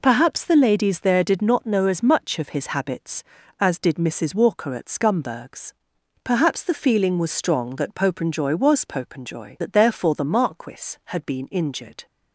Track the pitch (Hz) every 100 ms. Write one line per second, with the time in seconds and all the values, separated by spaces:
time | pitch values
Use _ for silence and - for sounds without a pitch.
0 | 262 233 330 - - 320 247 208 202 185
1 | 190 185 175 190 208 247 226 196 190 180
2 | 233 311 - - 147 143 - 143 135 127
3 | - - _ - _ _ 190 175 175 156
4 | 170 - 156 190 233 - 143 127 - -
5 | 220 185 131 117 120 - - _ _ _
6 | _ _ - 233 311 - - 311 269 220
7 | 190 180 165 - - 143 120 131 147 -
8 | 190 180 165 156 143 165 277 285 - 135
9 | 123 - 127 120 107 - 165 208 226 -
10 | 170 151 143 208 254 - - - - -
11 | - 175 - 131 131 185 156 127 117 -
12 | - _ _